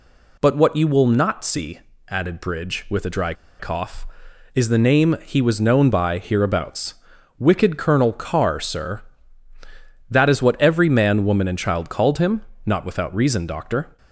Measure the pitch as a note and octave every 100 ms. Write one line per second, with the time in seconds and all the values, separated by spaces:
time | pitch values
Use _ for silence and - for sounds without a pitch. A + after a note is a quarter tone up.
0 | _ _ _ _ - C#3+ D#3 D3+ D#3 C#3
1 | B2 A#2 F3+ - - - D#2 E2+ _ -
2 | - F#2+ F2+ E2+ F#2 E2 F2+ - - G2+
3 | F#2 G2 E2+ E2 _ - - E2+ F#2 -
4 | - - - - - - A2+ A#2 A#2 D3
5 | D#3+ D3+ - C#3 A#2+ G#2 A2 C3 C#3 F#2
6 | F2 F2 - G#2 G2+ F#2 D2 - - -
7 | _ - _ _ B2+ F#3+ G#3 D3+ - D3
8 | A#2+ - - E3 G#2 D2+ - - D#2 G#2+
9 | - _ - - - - - - - -
10 | - B2+ C#3+ C#3 B2 A#2+ D3 E3 E3+ B2
11 | G#2 G#2 G2+ G2+ F#2+ F2+ - E2+ E2+ -
12 | A#2+ D3 F3 A3 - - - F#2+ F2 F2
13 | E2+ F#2 C#3 A#2 E2 D#2 - A#2+ D#3+ _
14 | _